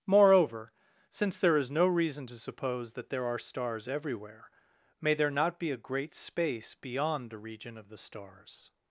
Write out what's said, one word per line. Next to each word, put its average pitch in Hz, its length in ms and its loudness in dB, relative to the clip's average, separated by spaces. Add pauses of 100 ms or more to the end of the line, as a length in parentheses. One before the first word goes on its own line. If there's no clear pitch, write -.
Moreover, 190 640 6 (380)
since 202 300 -2
there 165 180 6
is 131 120 2
no 156 180 4
reason 160 400 0
to 120 120 -12
suppose 123 540 -6
that 120 160 -10
there 127 160 -2
are 120 120 -2
stars 117 500 -6
everywhere, 117 640 -6 (500)
may 156 140 0
there 147 180 2
not 151 280 0
be 160 120 -2
a 131 60 -4
great 135 360 -6
space 135 640 -4
beyond 135 540 -2
the 110 80 -10
region 110 400 -12
of 104 120 -18
the 107 80 -14
stars? - 760 -14 (180)